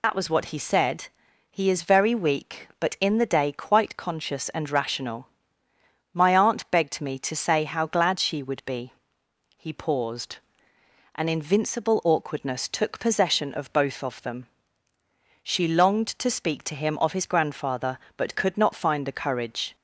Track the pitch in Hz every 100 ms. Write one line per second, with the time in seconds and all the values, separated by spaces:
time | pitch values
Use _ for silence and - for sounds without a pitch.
0 | 226 202 180 160 - 147 - 185 131 151
1 | - _ _ _ _ - 190 180 - 196
2 | 208 240 160 143 - - - _ - -
3 | 196 220 226 160 147 - - 214 214 -
4 | - 160 - 139 - 165 147 143 139 -
5 | 127 117 - _ _ _ _ _ _ _
6 | _ 175 185 185 208 247 - 175 147 -
7 | 143 135 - 156 - 160 151 160 160 170
8 | 170 190 - 151 131 135 - 127 123 _
9 | _ _ _ _ _ _ - - - 139
10 | 113 120 - - _ _ _ _ _ _
11 | _ - 160 160 147 202 175 - 220 220
12 | 170 160 - 151 139 127 - - - -
13 | 233 214 175 - 143 - 139 151 143 -
14 | 135 - 127 123 123 _ _ _ _ _
15 | _ _ _ _ - - 165 165 185 214
16 | 220 - 247 - 175 147 - 139 151 156
17 | 156 190 - 175 151 - 139 127 131 131
18 | - - 117 - 190 208 214 - 165 147
19 | 135 - 147 123 117 - - -